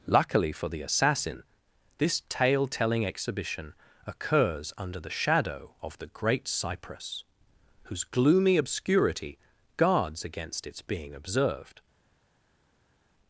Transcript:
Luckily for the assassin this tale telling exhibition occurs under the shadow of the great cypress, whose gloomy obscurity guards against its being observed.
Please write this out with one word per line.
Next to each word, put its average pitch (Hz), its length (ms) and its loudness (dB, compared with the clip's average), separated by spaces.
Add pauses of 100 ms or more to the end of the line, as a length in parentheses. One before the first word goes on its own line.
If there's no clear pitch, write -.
Luckily 101 440 4
for 82 160 -6
the 78 140 -4
assassin 80 600 0 (560)
this 165 300 0
tale 135 360 4
telling 113 400 0
exhibition 92 680 -6 (340)
occurs 98 680 0
under 92 240 -8
the 80 120 -10
shadow 110 720 -2
of 78 160 -10
the 78 80 -10
great - 400 -2
cypress, - 760 -8 (600)
whose - 200 -6
gloomy 180 520 4
obscurity 127 800 0 (380)
guards 131 480 2
against 85 420 -8
its 73 160 -10
being 78 320 -6
observed. 87 680 -4 (1500)